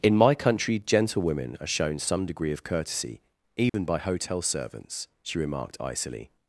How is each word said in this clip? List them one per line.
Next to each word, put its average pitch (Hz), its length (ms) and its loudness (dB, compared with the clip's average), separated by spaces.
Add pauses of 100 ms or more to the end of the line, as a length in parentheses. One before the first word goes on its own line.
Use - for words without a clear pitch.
In 107 140 6
my 120 160 8
country 113 460 2
gentlewomen 85 800 2
are 71 60 -10
shown 76 320 -2
some 92 260 -2
degree 82 280 -2
of 73 120 -6
courtesy, 80 560 -6 (380)
even 113 260 2
by 82 140 0
hotel 90 420 -4
servants," - 680 -6 (140)
she - 160 -6
remarked 71 400 -4
icily. 64 520 -8 (180)